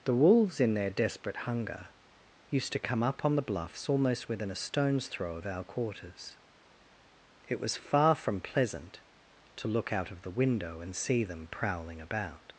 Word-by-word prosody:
The 130 -2 +2
wolves 180 - +7
in 120 -4 +5
their 100 -2 0
desperate 95 - -2
hunger 120 -3 -4 0.6
used 135 -2 0
to - - 0
come 120 -2 0
up 135 +3 -1
on 150 0 +4
the 145 - +3
bluffs 95 -9 -5
almost 130 -4 +2
within 110 -3 -3
a 95 - -7
stone's 140 +2 +1
throw 85 -1 -5
of 85 - -10
our 95 -2 -5
quarters. 105 +2 -7 1.1
It - - -2
was - - -1
far 155 +2 +5
from 100 -8 -2
pleasant - - -2 0.6
to - - -5
look 110 0 -1
out 90 -2 -1
of 90 -3 -13
the 90 - -9
window 110 -9 0
and 90 +2 -9
see 120 +4 +2
them 85 -4 -11
prowling 85 -6 -4
about. 85 +1 -5
110 Hz, 175 wpm, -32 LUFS, 90-135 Hz, 1.1 s, wolves